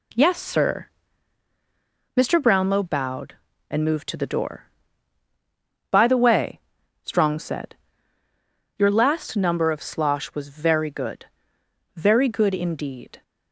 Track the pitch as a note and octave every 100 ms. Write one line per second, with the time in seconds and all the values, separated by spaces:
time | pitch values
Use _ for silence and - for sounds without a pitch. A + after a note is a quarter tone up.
0 | _ A3 D#4 F4+ - D#3+ C#3 - - _
1 | _ _ _ _ _ _ _ _ _ _
2 | _ - B3+ E4+ B3+ F#3+ F#3+ G3 F#3+ D3
3 | C3 C3 C#3 - _ _ _ D#3 D#3 D#3
4 | - D3 C#3+ C#3 - - _ _ _ _
5 | _ _ _ _ _ _ _ _ _ F#3+
6 | A3+ B3+ A#3+ F3+ A#2+ - _ _ _ _
7 | - - D#3 D3+ - - - - _ _
8 | _ _ _ _ _ _ _ _ G3+ G3+
9 | B3 E4 - G#3 F#3 E3+ D#3+ D#3 - -
10 | D3+ C#3+ - D3+ C#3+ C#3+ D#3+ D#3+ D#3 C#3+
11 | A#2+ G2+ - _ _ _ _ _ _ -
12 | F#3 A3+ C4+ G#3+ G#3 F#3 F3 D#3 C#3+ B2+
13 | - - _ _ _